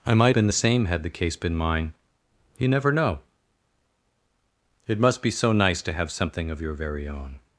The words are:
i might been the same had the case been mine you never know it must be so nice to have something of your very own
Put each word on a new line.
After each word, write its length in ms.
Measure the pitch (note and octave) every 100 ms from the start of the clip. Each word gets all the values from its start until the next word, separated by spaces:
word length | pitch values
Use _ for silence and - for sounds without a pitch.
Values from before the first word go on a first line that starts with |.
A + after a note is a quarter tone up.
i 120 | -
might 200 | A2+ A#2+
been 160 | A#2 G#2
the 160 | -
same 240 | A#2 B2 F#2+
had 160 | F2
the 80 | E2
case 260 | - F2 -
been 200 | F2+ E2
mine 360 | D#2+ D#2+ D#2+ - _ _ _ _ _ -
you 120 | B2+
never 220 | C3+ C#3
know 280 | D3 C#3+ D#2 _ _ _ _ _ _ _ _ _ _ _ _ _ _ _ _ -
it 120 | G#2
must 220 | B2 B2
be 100 | A#2
so 220 | - A#2
nice 300 | G#2+ F#2+ E2+
to 100 | -
have 180 | E2+ E2
something 400 | - E2+ F2 D#2+
of 100 | D#2
your 140 | D#2+
very 320 | D2 D2+ D2 D2
own 320 | C#2+ C2+ C#2 _